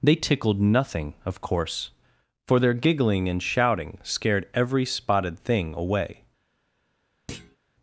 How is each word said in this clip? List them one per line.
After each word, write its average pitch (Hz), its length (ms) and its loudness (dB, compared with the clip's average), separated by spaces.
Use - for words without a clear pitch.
They 147 120 6
tickled 113 440 0
nothing, 101 540 2
of 92 160 -6
course, - 500 -4
for 127 120 4
their 123 140 2
giggling 120 560 2
and 90 120 -2
shouting 101 600 -2
scared - 520 -2
every 127 320 0
spotted 92 520 -2
thing 87 380 -2
away. 90 520 -4